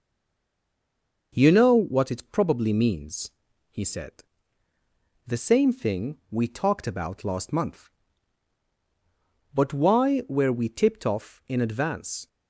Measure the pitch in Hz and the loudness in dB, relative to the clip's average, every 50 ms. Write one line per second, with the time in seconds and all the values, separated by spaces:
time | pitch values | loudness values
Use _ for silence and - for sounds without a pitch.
0 | _ _ _ _ _ _ _ _ _ _ _ _ _ _ _ _ _ _ _ _ | _ _ _ _ _ _ _ _ _ _ _ _ _ _ _ _ _ _ _ _
1 | _ _ _ _ _ _ - 120 131 151 175 214 240 254 247 233 190 - 123 131 | _ _ _ _ _ _ 0 4 6 6 6 6 6 6 4 4 2 2 0 0
2 | 131 - 127 - - _ - - 202 165 143 120 113 110 104 107 117 117 95 76 | 0 0 -4 -10 -10 _ -2 -2 0 0 0 0 0 0 2 2 2 0 0 -4
3 | 71 78 - - - - _ _ _ _ _ _ _ _ _ - 101 - - 90 | -8 -10 -10 -10 -12 -12 _ _ _ _ _ _ _ _ _ -8 -8 -6 -6 -8
4 | 73 65 _ - _ _ _ _ _ _ _ _ _ _ _ _ _ _ _ _ | -10 -12 _ -20 _ _ _ _ _ _ _ _ _ _ _ _ _ _ _ _
5 | _ _ _ _ _ - 120 120 - - 226 262 277 262 240 - - 110 98 90 | _ _ _ _ _ -8 -4 -4 2 2 4 4 4 2 0 0 -4 -4 -2 -2
6 | 104 139 156 _ _ _ 107 113 120 113 - - - 196 202 - - 117 92 95 | -6 -8 -10 _ _ _ -2 -2 -2 -2 -4 -2 -2 -2 -2 -2 -6 -8 -6 -6
7 | 82 82 98 - - 101 92 90 - - 147 160 160 - - - - _ _ _ | -8 -8 -8 -8 -6 -6 -4 -4 -6 -4 -4 -4 -4 -6 -10 -14 -20 _ _ _
8 | _ _ _ _ _ _ _ _ _ _ _ _ _ _ _ _ _ _ _ _ | _ _ _ _ _ _ _ _ _ _ _ _ _ _ _ _ _ _ _ _
9 | _ _ _ _ _ _ _ _ _ _ - 139 143 139 - 139 147 185 214 240 | _ _ _ _ _ _ _ _ _ _ -2 0 0 0 0 0 2 4 4 4
10 | 262 277 277 262 - - 139 139 139 131 123 120 117 113 _ - 214 220 220 _ | 2 2 0 -2 -2 -2 0 0 2 2 0 0 -2 -4 _ 2 2 2 2 _
11 | - 120 101 113 - - - _ _ - 127 123 120 113 107 113 143 165 131 90 | -4 -2 -2 -2 -6 -12 -20 _ _ -6 -2 -2 -2 -2 -2 -4 -4 -4 -4 -8
12 | - - - - - _ _ _ _ | -8 -10 -10 -12 -12 _ _ _ _